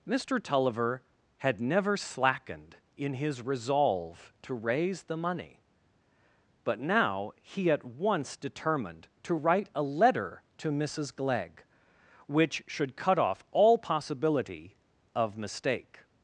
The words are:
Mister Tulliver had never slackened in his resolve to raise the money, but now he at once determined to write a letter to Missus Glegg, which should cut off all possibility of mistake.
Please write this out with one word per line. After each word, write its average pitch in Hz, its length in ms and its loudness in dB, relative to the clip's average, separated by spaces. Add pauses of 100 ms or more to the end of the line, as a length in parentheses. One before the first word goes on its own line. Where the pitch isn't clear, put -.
Mister 247 340 -2
Tulliver 127 640 0 (340)
had 120 240 0
never 185 340 2
slackened 127 800 -2 (200)
in 139 180 -4
his 135 260 -4
resolve 117 1000 -2
to - 120 -8
raise 135 500 -2
the 160 140 -6
money, 165 440 -6 (1000)
but 107 160 0
now 117 600 0
he 185 300 -2
at 147 140 2
once 147 520 -2
determined 120 760 -4 (120)
to 175 140 -2
write 165 400 2
a 143 80 -2
letter 147 640 2 (140)
to 156 140 -2
Missus 147 400 -2
Glegg, 113 520 -4 (640)
which 151 380 2
should 135 300 -4
cut 185 220 4
off 98 340 0
all 220 260 8
possibility 135 1000 -2 (380)
of 110 220 0
mistake. 110 640 -4 (240)